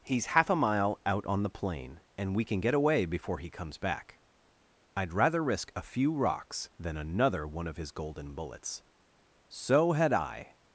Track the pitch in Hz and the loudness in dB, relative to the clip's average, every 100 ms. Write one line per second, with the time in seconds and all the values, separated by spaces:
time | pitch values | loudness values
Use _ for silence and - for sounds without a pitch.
0 | - 127 - 165 165 170 117 104 101 - | 0 -2 4 4 6 4 4 4 2 0
1 | 98 98 - 98 101 - 98 76 64 82 | -2 -2 0 0 0 -2 -4 -4 -8 -14
2 | _ - 98 98 110 98 110 143 147 151 | _ -6 -2 0 0 0 2 2 4 2
3 | 87 87 - 87 85 - 85 - 95 - | 2 -2 -2 -6 -6 -10 -10 -4 -4 -4
4 | - - _ _ _ _ _ _ _ - | -8 -20 _ _ _ _ _ _ _ -6
5 | 92 87 135 165 147 101 - - - 123 | -2 2 4 4 0 -2 -2 -10 -6 0
6 | 143 156 110 - - - - - 82 78 | 0 2 0 0 -6 -12 -12 -8 -6 -6
7 | 78 92 131 87 76 80 82 78 76 - | -4 2 2 2 -4 -6 -6 -6 -8 -6
8 | 78 76 71 71 76 58 - - _ _ | -8 -8 -10 -10 -10 -10 -12 -12 _ _
9 | _ _ _ _ _ - - 139 170 151 | _ _ _ _ _ -12 2 4 4 4
10 | 160 107 76 113 - _ _ | 4 2 0 -8 -14 _ _